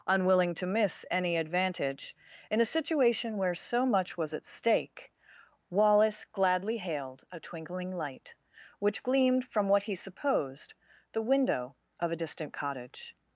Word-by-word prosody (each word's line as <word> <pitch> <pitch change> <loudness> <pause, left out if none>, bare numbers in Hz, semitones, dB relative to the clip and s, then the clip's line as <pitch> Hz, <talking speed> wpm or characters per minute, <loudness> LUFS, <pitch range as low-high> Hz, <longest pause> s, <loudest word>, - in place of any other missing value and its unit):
Unwilling 185 -2 +4
to 180 - -3
miss 200 0 +1
any 180 -2 +1
advantage, 165 -4 -2 0.3
in 215 +2 +2
a - - +6
situation 240 -6 +2
where 185 -2 0
so 240 +8 +1
much 195 -9 +1
was 160 -2 -1
at 155 - -5
stake, 230 -1 0 0.6
Wallace 210 +2 +4
gladly 195 +2 0
hailed 145 -9 -6
a 170 - -9
twinkling 175 +3 -7
light, 150 -7 -7 0.5
which 205 +1 0
gleamed 255 0 +3
from 210 -5 -1
what 200 0 +4
he 205 -2 -3
supposed 180 - -2 0.4
the 225 - -2
window 225 - +1 0.2
of 170 -1 -1
a 170 - -4
distant 160 -2 -4
cottage. 130 -4 -7
185 Hz, 145 wpm, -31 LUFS, 165-220 Hz, 0.6 s, a